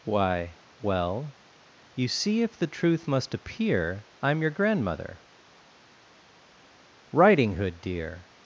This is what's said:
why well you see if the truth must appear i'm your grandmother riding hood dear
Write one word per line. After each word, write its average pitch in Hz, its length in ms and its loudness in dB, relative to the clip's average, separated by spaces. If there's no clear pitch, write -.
why 92 520 0
well 101 540 -2
you 127 140 -2
see 214 340 -2
if 226 160 -4
the 170 100 -2
truth 165 400 0
must 135 260 -2
appear 104 720 -2
i'm 147 200 0
your 156 100 0
grandmother 156 720 -2
riding 143 440 6
hood 85 260 -4
dear 85 460 -6